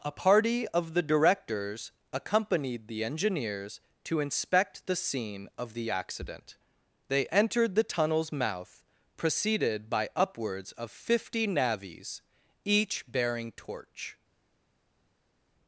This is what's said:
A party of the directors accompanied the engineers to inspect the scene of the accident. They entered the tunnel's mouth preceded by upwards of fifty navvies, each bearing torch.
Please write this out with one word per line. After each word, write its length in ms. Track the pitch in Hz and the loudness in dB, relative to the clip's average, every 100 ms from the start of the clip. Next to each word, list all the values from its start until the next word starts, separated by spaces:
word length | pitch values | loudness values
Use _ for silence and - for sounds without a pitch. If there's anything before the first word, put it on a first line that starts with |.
A 80 | 147 | -8
party 560 | - 185 208 226 240 247 | 2 6 8 6 0 0
of 260 | 175 165 | -2 0
the 80 | 165 | -2
directors 880 | 147 151 156 196 - 107 101 107 - _ _ | 2 6 6 4 -2 -4 -4 -8 -12 _ _
accompanied 760 | 135 - 220 208 170 135 120 110 | -8 0 0 2 -2 0 -6 -6
the 160 | 107 | -4
engineers 760 | 113 151 208 180 110 101 101 - _ _ | -4 -2 -2 0 -2 -4 -8 -12 _ _
to 140 | - 160 | -4 -2
inspect 680 | 143 - - 185 196 - - | 0 -4 2 2 2 -6 -4
the 80 | |
scene 520 | 180 - 135 110 101 101 - | -4 -2 -4 -6 -8 -12 -10
of 160 | 120 | -8
the 160 | 117 113 | -6 -2
accident. 680 | 95 - - 87 82 - - _ _ _ _ _ | -2 -4 -10 -10 -10 -16 -20 _ _ _ _ _
They 200 | 139 131 | 0 2
entered 480 | 196 220 240 233 | 2 4 2 2
the 80 | 185 | 2
tunnel's 480 | 226 - 156 160 160 | 0 0 2 2 0
mouth 520 | 143 117 92 92 - _ _ _ | -2 -2 -2 -10 -18 _ _ _
preceded 760 | - 165 - 214 214 127 107 110 | -4 -2 0 0 2 0 0 -2
by 200 | 117 107 - | -2 0 0
upwards 560 | 190 - 110 95 95 | 0 0 -4 -4 -8
of 180 | - 117 | -10 -12
fifty 560 | - - 233 - 226 220 | -10 0 0 0 -2 0
navvies, 760 | 165 127 104 98 82 98 - _ _ _ _ | 2 0 0 -6 -12 -12 -14 _ _ _ _
each 400 | 202 208 214 - - | 2 2 2 -6 -4
bearing 400 | 127 120 120 117 | -2 0 -2 -6
torch. 680 | - - 92 - - - - _ _ _ _ _ _ _ _ _ _ _ _ _ _ | -10 -10 -10 -12 -14 -14 -14 _ _ _ _ _ _ _ _ _ _ _ _ _ _